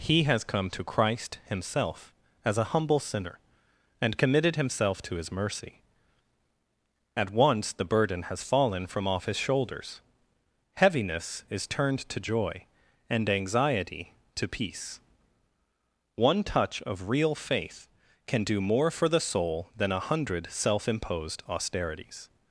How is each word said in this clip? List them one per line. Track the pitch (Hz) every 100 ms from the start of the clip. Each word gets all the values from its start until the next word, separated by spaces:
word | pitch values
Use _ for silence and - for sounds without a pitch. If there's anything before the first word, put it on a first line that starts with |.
He | - 160
has | 147 117
come | - 104 95
to | -
Christ | 92 - 110 117 - -
Himself, | - 98 - 147 98 - - _ _ _
as | 113 104
a | 107
humble | 165 156 147
sinner, | - 107 90 - _ _ _ _ _ _
and | 117 -
committed | 135 147 165
himself | 156 131 - 101 95
to | -
His | 87 80
mercy. | 92 107 - - - _ _ _ _ _ _ _ _ _ _ _ _ _
At | - 98
once | 107 147 110 -
the | -
burden | 92 113 107 90
has | 87 92
fallen | - 131 131 92 90
from | 104 98
off | 92 -
his | 101
shoulders. | - 135 120 82 - - _ _ _ _ _ _ _
Heaviness | - 190 156 98 82 - - -
is | 101 -
turned | - 139 135 -
to | -
joy, | 95 113 95 92 - _ _ _ _
and | 117 104
anxiety | 98 95 113 147 113 87 80 85 _ _ -
to | 101
peace. | - 104 - - - _ _ _ _ _ _ _ _ _ _ _
One | - 120 196
touch | 202 147 101 -
of | - 92 92
real | 135 156
faith | 147 - 120 82 - - _ _ _
can | - 117
do | 104 104
more | 98 117 160
for | - 165
the | 160
soul | - 98 85 80 85 -
than | 98
a | 92
hundred | - 160 123 87 85
self | - 117 104 -
imposed | 110 - 85 78 - -
austerities. | 90 - 95 85 78 - - - _ _